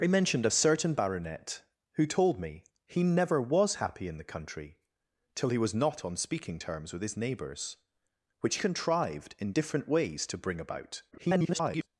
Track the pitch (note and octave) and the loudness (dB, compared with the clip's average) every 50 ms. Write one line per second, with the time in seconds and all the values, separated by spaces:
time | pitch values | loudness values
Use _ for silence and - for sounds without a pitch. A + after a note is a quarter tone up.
0 | E3+ F3 F#3 F#3+ F#3 - - C3 A2 A2 - - - D#3 D#3 D#3 - E3+ D3+ B2 | 4 4 4 4 4 4 2 2 2 4 4 6 6 4 4 4 2 0 2 2
1 | G#2 F#2+ F#2+ F2+ E2+ E2 D#2+ - - - - - _ _ _ _ _ _ _ - | 0 0 0 -2 -4 -6 -8 -8 -8 -12 -12 -12 _ _ _ _ _ _ _ 2
2 | D#3 D3+ - - F#3 F#3 D3+ F#2 F2 D#2 D2+ F2 _ _ _ _ _ _ - F3+ | 2 4 4 4 4 4 4 0 -4 -8 -8 -12 _ _ _ _ _ _ 0 2
3 | F3 F3 E3+ F3 F3+ - E3 C#3+ A#2+ A#2+ D3+ F#3 G#3 G3 - - G#2 F2+ - - | 4 4 4 4 4 4 2 2 2 4 4 4 4 4 2 -2 -4 -4 -4 -6
4 | G2 F2+ D#2+ D#2 D2+ - - F2+ D#2+ - - D#2 D2+ D2+ D2 _ _ _ _ _ | -6 -6 -6 -8 -10 -10 -10 -10 -10 -8 -10 -10 -12 -12 -16 _ _ _ _ _
5 | _ _ _ _ _ _ _ - - B2+ A#2+ A#2 A2 G#2+ F#2+ A2 C#3 D#3 C#3+ - | _ _ _ _ _ _ _ -2 0 0 2 2 2 2 2 2 2 0 0 -2
6 | - F2+ F2 F2 - - - - - - E2+ E2 - - E2 D#2 D#2 E2+ - F2 | -8 -6 -4 -4 -4 -4 -4 -6 -6 -8 -8 -8 -6 -6 -8 -8 -8 -8 -6 -6
7 | G2+ G#2+ - G#2+ A2+ B2+ B2+ - D#2 C#2 C#2 - - - - _ _ _ _ _ | -6 -6 -4 -4 -4 -4 -4 -4 -6 -8 -8 -8 -10 -10 -10 _ _ _ _ _
8 | _ _ _ _ _ _ _ _ - A2+ - - - G3 E3 - - E3+ E3 F3 | _ _ _ _ _ _ _ _ -2 0 0 2 0 0 -2 0 0 2 2 2
9 | D#3 F#2 D2+ D2+ - - - _ G3+ G2+ F#2+ D#3 D3+ - - D3 - - C#3+ E3 | 0 -2 -4 -8 -12 -14 -8 _ -4 0 2 0 0 2 -2 -4 0 2 2 2
10 | D#3 F2+ D2+ D2 - - - F2+ - F#2+ F2 E2 D#2+ - - C2+ C#2 - - - | 2 0 -4 -8 -6 -8 -8 -4 -4 -4 -4 -4 -6 -8 -8 -8 -8 -10 -14 -16
11 | _ _ - - - F3 F#3 F3+ E3 - F3 - E3 C#3+ - D#3+ - _ _ | _ _ -20 -6 -2 0 2 2 2 2 0 0 0 -2 -2 -4 -6 _ _